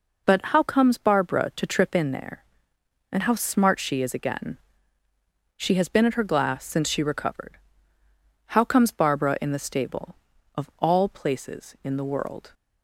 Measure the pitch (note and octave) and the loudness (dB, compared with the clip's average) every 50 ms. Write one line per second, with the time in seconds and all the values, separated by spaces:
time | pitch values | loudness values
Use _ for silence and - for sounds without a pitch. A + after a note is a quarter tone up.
0 | _ _ _ _ _ - F#3+ F#3+ - - - D#4 D#4 - - C4+ C4 B3+ A#3 - | _ _ _ _ _ 2 2 2 2 2 2 2 2 4 2 4 4 4 4 2
1 | _ A3 G3+ G3 F3+ - D3 B2+ B2+ - _ - - - - - F#3+ - - F3+ | _ 4 4 4 2 0 0 -2 -2 -2 _ -8 -8 -4 0 0 0 2 2 0
2 | D#3 C#3 C3 - - - - - _ _ _ _ _ _ _ _ _ _ _ _ | 0 0 -4 -6 -8 -12 -16 -18 _ _ _ _ _ _ _ _ _ _ _ _
3 | _ _ - F#3+ - - A#3+ G#3+ - - - G#3 G3 F#3+ - - - - C#3 C3 | _ _ -4 -2 0 0 -2 -2 -4 -2 0 4 4 4 2 0 -4 -6 -4 -4
4 | B2+ B2 - B2+ - C3 - - - - - _ _ _ _ _ _ _ _ _ | -4 -4 -6 -6 -6 -6 -6 -6 -8 -10 -12 _ _ _ _ _ _ _ _ _
5 | _ _ _ _ _ _ _ _ _ _ _ _ - - G3 F#3 F3 - - G#3+ | _ _ _ _ _ _ _ _ _ _ _ _ -2 0 0 0 0 2 2 2
6 | A3+ A#3 - A#3 G#3+ F#3 D#3+ C#3+ C3 C3 C3 C3+ - - - E3+ D3+ - - - | 2 4 2 -2 -2 0 0 0 2 0 -2 -6 -8 -4 -2 -2 -2 0 -2 -2
7 | D3 D3 D3 - - - - - - - - _ _ _ _ _ _ _ _ _ | -2 -2 -4 -2 -4 -6 -6 -6 -16 -16 -20 _ _ _ _ _ _ _ _ _
8 | _ _ _ _ _ _ _ _ _ _ - G#3+ A#3 _ - C4 A#3+ A3+ - - | _ _ _ _ _ _ _ _ _ _ 2 2 2 _ 4 4 4 4 2 0
9 | E3 D3+ C#3+ C#3+ D3 C#3 C#3+ - - D3 C#3+ C#3+ - - - C#3 B2 - - - | 2 2 2 2 0 0 0 -2 -2 -4 -4 -4 -6 -4 -4 -4 -4 -4 -6 -10
10 | - - - _ _ _ _ _ _ _ _ - C#3 - _ _ - D#3+ F3 F#3 | -10 -12 -18 _ _ _ _ _ _ _ _ -8 -8 -8 _ _ 0 2 2 2
11 | G3 G3 _ - - D#3 C3+ - - - - - - - - _ - C#3 C3+ C#3 | 2 0 _ -6 -4 -4 -4 -4 -8 -14 -14 -14 -16 -20 -20 _ -8 -6 -6 -4
12 | C#3 C#3 C#3 - - - - - - - _ _ _ _ _ _ | -4 -4 -4 -6 -6 -6 -10 -12 -18 -20 _ _ _ _ _ _